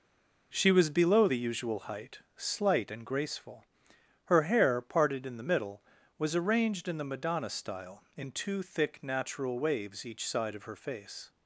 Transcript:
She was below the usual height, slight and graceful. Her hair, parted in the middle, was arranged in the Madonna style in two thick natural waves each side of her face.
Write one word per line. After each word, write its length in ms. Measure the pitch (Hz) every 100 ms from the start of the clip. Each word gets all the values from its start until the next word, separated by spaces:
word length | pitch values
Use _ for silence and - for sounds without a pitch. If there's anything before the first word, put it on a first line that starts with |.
| _ _ _ _ _
She 160 | - 190
was 200 | 185 156
below 380 | 151 175 214
the 120 | 202 123
usual 440 | 120 113 120 107
height, 400 | - 107 110 - _
slight 540 | - - - 202 151 101
and 160 | 110
graceful. 600 | 113 135 151 - - - _ _ _ _ _ _
Her 160 | _ 170
hair, 400 | 151 226 151 123
parted 460 | - 170 151 135 131
in 100 | 120
the 120 | 131
middle, 360 | 170 101 101 _ _ _ _
was 200 | 151 170
arranged 500 | 180 233 226 185 180
in 100 | 160
the 120 | 143
Madonna 400 | 135 165 170 113
style 540 | - - 95 92 101 _
in 160 | - 135
two 320 | - - 196
thick 360 | 180 - 147 -
natural 560 | 139 131 127 - 131 123
waves 460 | 151 131 101 101
each 200 | 120 113
side 300 | - 123 110
of 80 | 101
her 140 | 110 104
face. 540 | - 117 101 - - _